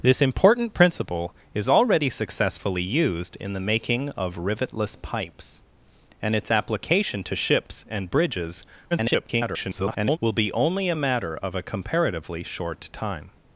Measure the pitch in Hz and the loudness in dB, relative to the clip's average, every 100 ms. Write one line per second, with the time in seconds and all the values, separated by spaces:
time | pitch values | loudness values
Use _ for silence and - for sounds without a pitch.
0 | 127 131 135 - 196 240 233 - 180 - | 4 6 4 6 6 6 0 4 4 4
1 | - 87 87 - - 110 110 160 247 170 | -4 -4 -4 -10 -8 -2 4 4 6 2
2 | 135 - 104 - 98 - 101 90 90 135 | 2 -2 -4 0 0 0 -2 -2 0 0
3 | 143 82 87 - 98 98 95 110 - 120 | 0 0 -6 -8 -6 -4 0 0 0 -2
4 | 143 - 92 87 90 107 131 110 107 - | -2 -4 -4 -2 -4 -2 -4 -2 -4 -4
5 | - 113 85 - - - - _ - - | -6 -6 -6 -8 -10 -10 -16 _ -20 -20
6 | - - 107 110 - 110 - 107 - 98 | -20 -6 0 0 2 0 2 -4 2 0
7 | 104 104 - - - 139 - - - 107 | 0 -4 -4 -4 0 0 0 -10 -4 -6
8 | 92 135 170 92 85 - - - - 170 | 0 0 0 -2 -6 -8 -12 -20 -4 -2
9 | 113 - - 117 117 85 - 92 98 - | 2 0 0 -2 0 -2 -4 -2 -2 0
10 | 110 143 117 107 107 - 147 190 185 160 | 2 2 2 2 0 2 0 2 0 0
11 | 139 123 87 80 95 92 - 101 - 165 | 0 0 -2 -4 -4 -4 -4 -6 -2 0
12 | 151 85 - 82 78 - 85 82 - - | 0 -2 -6 -6 -6 -4 -4 -4 -10 -6
13 | 107 82 92 - _ | -6 -6 -10 -20 _